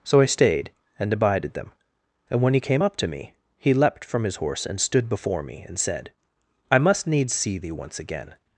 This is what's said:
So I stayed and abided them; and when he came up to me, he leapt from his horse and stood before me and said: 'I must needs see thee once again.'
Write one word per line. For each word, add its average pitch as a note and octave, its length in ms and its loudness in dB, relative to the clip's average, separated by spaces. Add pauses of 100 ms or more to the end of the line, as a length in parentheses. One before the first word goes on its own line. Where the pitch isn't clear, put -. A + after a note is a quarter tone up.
So - 160 6
I C#3 60 8
stayed F2 460 2 (260)
and G#2 160 -2
abided G#2 400 0
them; - 180 -10 (580)
and B2 120 0
when B2+ 120 4
he C3+ 60 4
came C3+ 240 0
up G3+ 160 -2
to F#2+ 100 -2
me, C#2+ 260 -10 (240)
he C3+ 160 2
leapt C#3 320 2
from A#2 180 -2
his G2 140 -4
horse D2 280 -6
and G2 140 -6
stood A#2 300 0
before G2 340 -4
me C#2 240 -14
and F2+ 120 -10
said: E2 320 -6 (600)
'I C3 80 6
must F3+ 280 2
needs C#3+ 260 0
see G2 240 -4
thee E2+ 140 -8
once D2+ 280 -10
again.' D#2 360 -10 (240)